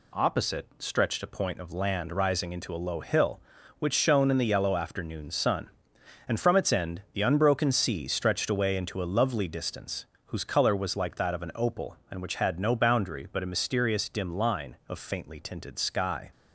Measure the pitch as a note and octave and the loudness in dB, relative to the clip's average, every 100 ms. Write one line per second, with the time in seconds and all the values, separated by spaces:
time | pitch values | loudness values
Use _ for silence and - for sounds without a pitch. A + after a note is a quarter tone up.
0 | _ F2+ B2 - - D#2 - _ - - | _ 0 2 2 0 -4 -8 _ -4 2
1 | F#2+ - - - F#2+ - F2 F2 G2 F#2 | 2 0 -6 -4 -4 -2 -6 -2 0 0
2 | E2 F2+ F#2+ F#2 F2 F2 - E2+ F2+ E2 | -2 0 2 0 -2 -6 -6 -4 -4 -4
3 | - D#3 F#2 - - - - _ D3 - | 0 2 2 0 -18 -20 -20 _ -2 0
4 | - C#3+ C3+ C3 A#2 G2+ G2 F2+ E2 - | 4 4 6 4 4 2 2 0 -2 -6
5 | E2 D#2+ D2+ - B2+ F2+ - _ _ _ | -6 -8 -8 -2 0 0 -6 _ _ _
6 | - - - A2+ F3+ F#3+ - G2+ E2 F2 | -20 -18 -2 2 6 6 4 0 0 -6
7 | - G2 G#2+ C#3+ D3 C#3+ D3 B2 - F#2 | -8 0 2 6 6 6 2 2 0 -2
8 | B1+ - A2+ G#2 - G2+ G2 F#2+ F2+ F#2+ | -4 0 0 0 0 2 2 0 -2 -4
9 | F2 G2+ C3 A#2 F2+ D#2+ - - - - | 0 2 2 0 -2 -4 -8 -10 -10 -12
10 | - _ _ G#2+ - D3+ B2 G2+ F#2+ G2 | -12 _ _ -6 0 4 4 4 0 -2
11 | F2+ - F2+ F2 E2+ - A#2+ G2 C#2+ - | -4 -2 -2 -2 -6 -2 -2 -2 -8 -10
12 | _ F#2 F#2 - G2+ E2+ G#2 A#2+ A#2+ A#2+ | _ -8 -6 -2 -2 0 0 2 2 2
13 | F#2 D2 D#2+ F#2+ F#2 F2+ - B2 A#2+ G#2 | 0 -6 -6 -4 -4 -4 -2 0 2 0
14 | - G#2+ F#2 F2 A#2 F#2 C#2 D#2 - F2 | -2 -4 -4 0 0 -2 -6 -14 -12 -12
15 | - F#2 D2 D#2 - F2 C#2 - - - | -6 -8 -6 -12 -10 -10 -10 -6 -4 -2
16 | F#2 D#2 G1+ _ _ | -2 -4 -8 _ _